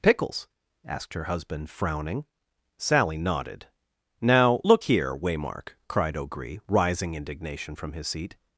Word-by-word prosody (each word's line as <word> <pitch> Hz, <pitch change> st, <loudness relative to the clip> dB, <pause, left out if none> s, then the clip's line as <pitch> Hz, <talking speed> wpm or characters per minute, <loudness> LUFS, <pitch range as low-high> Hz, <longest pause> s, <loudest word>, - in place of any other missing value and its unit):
"Pickles?" -, -, +3 dB, 0.4 s
asked -, -, -8 dB
her -, -, -6 dB
husband, 80 Hz, -2 st, -5 dB
frowning. 80 Hz, -, -4 dB, 0.5 s
Sally 80 Hz, 0 st, +4 dB
nodded. 90 Hz, +2 st, -3 dB, 0.5 s
"Now, 125 Hz, 0 st, +6 dB
look 225 Hz, +3 st, +7 dB
here, 70 Hz, -, +2 dB
Waymark," 75 Hz, -1 st, -5 dB
cried 80 Hz, 0 st, 0 dB
O'Gree, 70 Hz, -1 st, -8 dB
rising 90 Hz, -1 st, +2 dB
indignation 75 Hz, 0 st, -8 dB
from 80 Hz, 0 st, -9 dB
his 80 Hz, -2 st, -7 dB
seat. -, -, -5 dB
80 Hz, 125 wpm, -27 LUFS, 75-95 Hz, 0.5 s, look